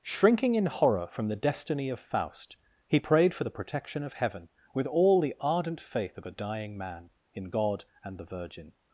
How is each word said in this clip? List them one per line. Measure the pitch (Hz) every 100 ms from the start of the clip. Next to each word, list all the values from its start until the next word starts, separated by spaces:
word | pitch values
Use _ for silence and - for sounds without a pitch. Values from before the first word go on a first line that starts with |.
Shrinking | - - 202 233 254
in | 226
horror | 185 - 139 98 87
from | - 107
the |
destiny | 107 147 - - 143 135
of | 123
Faust, | - 113 82 - - - _ _ _
he | 151
prayed | - 156 180
for | -
the | 120
protection | - - 143 - 151
of | 143
Heaven | - 117 95 85 _ _
with | 131 135
all | 156 190 190
the | 151 -
ardent | 143 170 165 165
faith | - 120 95 -
of |
a | -
dying | - 104 107 107 104
man | 92 85 85 _ _
in | - 92
God | 113 107 101 - _
and | 101 92
the |
Virgin. | 87 92 87 - 78 _ _